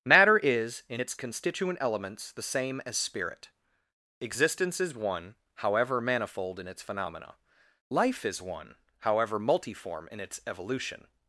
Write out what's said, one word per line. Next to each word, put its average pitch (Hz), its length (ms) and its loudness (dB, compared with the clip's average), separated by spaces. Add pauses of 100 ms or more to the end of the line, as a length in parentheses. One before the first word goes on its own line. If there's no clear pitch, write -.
Matter 196 360 10
is, 120 500 2
in 123 140 -4
its 123 160 -4
constituent 175 680 -4
elements, 107 500 -2
the 120 120 -10
same 131 420 -4
as - 140 -4
spirit; - 500 -4 (720)
existence 147 580 0
is 175 160 -2
one, 98 420 -4 (180)
however 117 480 2
manifold 98 580 -2
in 90 80 -10
its 92 140 -12
phenomena; 92 540 -8 (520)
life 220 380 0
is 92 160 -4
one, 78 320 -10 (240)
however 110 400 2
multiform 104 720 -2
in 110 100 -12
its - 280 -10
evolution. 110 600 -6 (220)